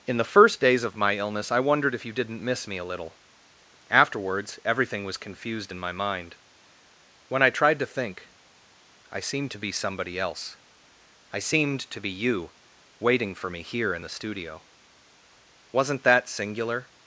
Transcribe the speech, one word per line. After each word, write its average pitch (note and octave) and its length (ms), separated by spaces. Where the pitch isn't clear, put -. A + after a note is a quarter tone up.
"In A#2+ 100
the A#2 60
first G#3 360
days B2+ 240
of G#2 120
my G#2 220
illness G#2 340
I B2 80
wondered C#3+ 340
if A#2 120
you A2+ 80
didn't A2+ 300
miss B2 240
me G2 120
a F2+ 80
little; F2 320
afterwards G#2 760
everything A2+ 400
was G2 140
confused G#2+ 560
in F2+ 80
my F2+ 100
mind. F2+ 460
When C3 140
I B2+ 80
tried D3+ 300
to C3+ 60
think, A#2 420
I G2 100
seemed C#3 300
to G#2+ 80
be G2+ 120
somebody F#2 480
else, F2 380
I - 80
seemed C#3+ 420
to - 200
be G2+ 80
you F#2+ 440
waiting A#2 360
for F#2 160
me F2 100
here A2 320
in E2+ 120
the D#2+ 60
studio. F2+ 540
Wasn't C3+ 320
that B2 240
singular? A2+ 640